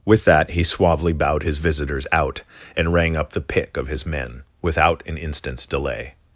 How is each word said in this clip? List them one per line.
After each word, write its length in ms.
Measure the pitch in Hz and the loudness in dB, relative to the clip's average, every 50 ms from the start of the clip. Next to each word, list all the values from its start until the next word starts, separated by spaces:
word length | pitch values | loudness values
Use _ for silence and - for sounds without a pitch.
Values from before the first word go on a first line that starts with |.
| _ | _
With 200 | 98 107 110 - | 4 4 6 6
that, 260 | - 80 76 78 - | 6 6 6 4 2
he 120 | 80 85 85 | 0 0 0
suavely 500 | - - - 95 87 80 73 80 85 80 | 0 2 4 4 4 4 4 2 0 0
bowed 300 | 73 - 73 76 76 - | 0 0 0 0 -2 -2
his 160 | 80 73 71 | -4 -4 0
visitors 480 | 78 85 78 73 73 69 71 65 64 - | 0 0 0 0 -4 -4 -4 -6 -4 0
out 320 | - 80 76 67 - - - _ - - - - - | 0 0 0 0 -4 -10 -16 _ -20 -20 -20 -8 -4
and 180 | - 82 82 87 | -2 0 2 2
rang 220 | 87 85 82 80 | 2 2 2 0
up 180 | 78 76 - - | -2 -4 -4 -6
the 80 | - | -8
pick 360 | 71 - - - - - - | -6 -2 -2 -2 -2 -2 -6
of 100 | 73 67 | -8 -6
his 180 | 67 73 69 - | -4 -6 -6 -6
men 380 | 82 78 71 64 60 60 62 - _ _ _ | -6 -6 -6 -6 -8 -12 -16 -20 _ _ _
without 420 | - 85 80 - 78 85 82 - - | -6 -2 0 2 2 2 2 0 -6
an 120 | - 80 | -10 -8
instant's 480 | 76 82 82 73 - - - 64 64 - | -6 -6 -4 -6 -4 -6 -6 -8 -10 -8
delay. 500 | - - 71 71 67 60 57 58 - _ _ _ _ _ | -6 -6 -4 -4 -4 -6 -8 -10 -14 _ _ _ _ _